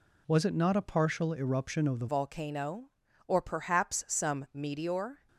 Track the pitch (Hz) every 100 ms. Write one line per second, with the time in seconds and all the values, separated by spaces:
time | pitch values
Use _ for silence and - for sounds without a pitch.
0 | _ _ - 160 185 165 170 160 - 165
1 | 160 - 165 156 131 131 - 160 151 123
2 | 120 143 139 - 151 147 143 202 269 _
3 | _ _ - 185 - 160 - 180 196 -
4 | - - 160 143 143 143 147 143 170 180
5 | 214 285 _